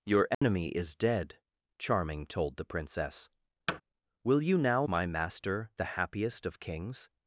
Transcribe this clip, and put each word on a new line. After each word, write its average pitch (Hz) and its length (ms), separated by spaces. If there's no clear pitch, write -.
"Your 101 280
enemy 95 380
is 85 260
dead," 110 440
Charming 78 480
told 73 320
the - 140
Princess. 78 580
"Will 139 200
you 180 160
now 135 300
my 87 180
master 92 720
the - 160
happiest 101 540
of - 120
kings?" 90 520